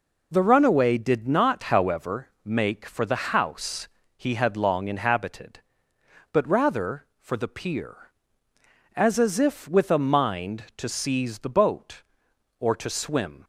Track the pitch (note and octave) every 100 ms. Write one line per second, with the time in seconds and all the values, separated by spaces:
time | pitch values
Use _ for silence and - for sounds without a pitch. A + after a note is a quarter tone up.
0 | _ _ _ F3+ F#3 C4 C#4+ D3 B2 A#2+
1 | A2+ A#2+ A#2 D#3 B3+ B3 - G#2+ F#2 E2+
2 | F2 A2+ - _ G#2 A2+ G#2 A2 - -
3 | A2 B2+ - G#3+ F2 - - - - _
4 | _ _ B2+ A#2 A#2+ G#2 G2+ F2+ G2 G2+
5 | A#2 A#2+ G2 - - - _ _ _ _
6 | _ - _ D#3 D3 G#3+ C#4+ C#3 F2+ C#3
7 | _ _ - A#2+ A#2 - F3+ C3+ B1+ -
8 | - _ _ _ _ _ _ _ _ -
9 | G#3+ A3 A#3 F3+ C#4+ - - F#3 F#3 D#3
10 | C3+ C#3+ B2+ F2+ F2+ A2 A2 - A#2+ -
11 | C#3+ C3 B2 G#2+ C3 B2 G3+ E2+ - -
12 | _ _ _ _ _ _ A#2 A2 G#2+ -
13 | - D3+ F2 C#2